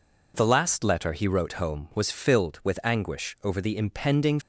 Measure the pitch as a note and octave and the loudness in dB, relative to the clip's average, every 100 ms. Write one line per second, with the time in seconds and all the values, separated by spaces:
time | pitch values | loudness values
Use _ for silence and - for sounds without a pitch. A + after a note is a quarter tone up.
0 | _ _ _ - A2 B2+ E3+ - G#2+ E2+ | _ _ _ 0 4 4 2 0 0 0
1 | E2+ D2+ G2+ F#2 E2 - E2+ D2 D2 - | 0 -2 0 2 0 -4 -4 -4 -6 -4
2 | G#2 - - A#2+ E2+ - F#2+ F#2 A#2 A#2 | -4 -2 2 4 2 -2 -4 -2 -2 -2
3 | E2 D2 - - G#2 F#2+ G2+ G#2 G#2+ - | -2 -6 -10 -6 -4 -2 -2 -2 -4 -2
4 | C#3+ C#3+ D3+ D3 | 0 2 2 0